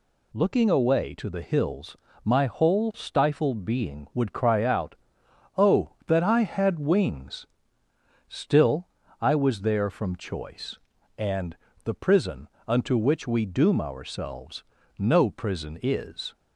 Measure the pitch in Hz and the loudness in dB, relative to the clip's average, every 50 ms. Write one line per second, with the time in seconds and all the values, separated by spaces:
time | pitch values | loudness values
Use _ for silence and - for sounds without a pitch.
0 | _ _ _ _ _ _ - 110 151 196 - 247 233 214 175 139 120 120 135 120 | _ _ _ _ _ _ -4 -2 -2 0 2 2 2 4 4 4 4 4 2 2
1 | 76 69 76 - - 98 85 85 76 - - - 98 73 67 67 73 - - _ | 0 -4 -8 -8 -8 -6 -6 -6 -4 0 0 0 0 0 -4 -8 -12 -18 -20 _
2 | _ _ _ - _ 107 120 135 143 120 - - 160 160 185 208 226 226 - - | _ _ _ -6 _ 2 2 2 2 0 0 2 2 2 4 2 -2 -4 -6 -8
3 | - - _ 143 143 151 147 - 156 139 123 107 90 98 117 131 110 76 71 73 | -16 -2 _ 2 2 2 0 0 -2 -2 -2 -2 -4 -2 -2 -2 -2 -4 -6 -10
4 | 73 - _ 123 120 104 - - - 117 113 104 110 127 120 92 80 - - _ | -14 -6 _ -2 -2 -2 -2 0 2 2 2 2 2 0 0 -2 -4 -6 -12 _
5 | _ _ _ _ _ _ _ _ _ _ _ - 202 208 170 110 80 - _ _ | _ _ _ _ _ _ _ _ _ _ _ 2 4 4 4 4 2 -2 _ _
6 | _ - 160 165 175 196 226 240 226 - - - 196 196 180 156 147 143 175 208 | _ 0 0 2 2 2 2 2 0 0 0 0 0 0 0 0 0 2 2 2
7 | 196 127 78 65 67 69 - - - _ _ _ _ _ _ _ _ _ _ _ | 2 0 -2 -6 -10 -14 -14 -16 -16 _ _ _ _ _ _ _ _ _ _ _
8 | _ _ _ _ _ _ - - - _ - 151 143 117 131 175 180 _ _ _ | _ _ _ _ _ _ -18 -18 -4 _ 6 6 6 6 2 -2 -4 _ _ _
9 | _ _ - _ 113 123 151 147 139 135 117 98 92 110 107 104 101 101 - - | _ _ -10 _ 0 2 2 4 2 2 0 0 0 0 0 2 0 -2 -2 -4
10 | 110 92 90 - - - - 76 - - - - - - - _ _ _ _ _ | -4 -4 -4 -6 -8 -10 -8 -8 -8 -10 -14 -16 -16 -16 -16 _ _ _ _ _
11 | _ _ _ - 107 101 98 98 90 85 - _ _ _ _ _ _ 113 104 _ | _ _ _ -6 -4 -2 -2 -2 -4 -6 -8 _ _ _ _ _ _ -8 -6 _
12 | - - 196 185 113 92 73 69 71 - _ _ _ - 120 123 120 - 131 113 | 2 4 4 4 4 0 -8 -10 -16 -20 _ _ _ 0 0 0 2 2 0 2
13 | 107 127 160 - - 120 117 117 110 98 87 127 147 202 190 117 85 69 67 65 | 2 2 0 0 -2 -2 0 0 0 0 0 2 2 2 2 0 -2 -4 -8 -10
14 | 65 - - - 82 69 65 64 65 - - - _ _ _ _ _ _ _ - | -12 -12 -8 -8 -8 -8 -8 -12 -14 -16 -18 -18 _ _ _ _ _ _ _ -4
15 | 98 113 147 180 135 104 - - - 107 95 82 76 76 78 78 - 131 127 71 | 0 2 4 4 4 2 -2 -4 -4 -4 -4 -4 -6 -10 -10 -6 -4 -2 -2 -2
16 | 58 85 82 - - - - _ _ _ _ | -6 -8 -12 -12 -12 -12 -14 _ _ _ _